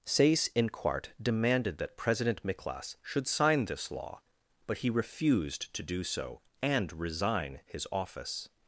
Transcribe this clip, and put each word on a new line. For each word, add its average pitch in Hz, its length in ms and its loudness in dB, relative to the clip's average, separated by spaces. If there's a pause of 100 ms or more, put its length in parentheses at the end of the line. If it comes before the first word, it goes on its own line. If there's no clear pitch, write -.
Seyss - 500 4
Inquart 107 540 0 (120)
demanded 113 560 2
that - 200 -6
President 117 460 0
Miklas 71 600 -4
should 135 240 -2
sign 151 380 4
this - 260 -6
law, - 300 -8 (460)
but 110 120 -2
he 127 100 2
refused 113 840 2
to 87 100 -6
do 90 200 -2
so, 62 380 -6 (200)
and 123 320 0
resign 82 720 -2
his - 260 -8
office. - 560 -6 (180)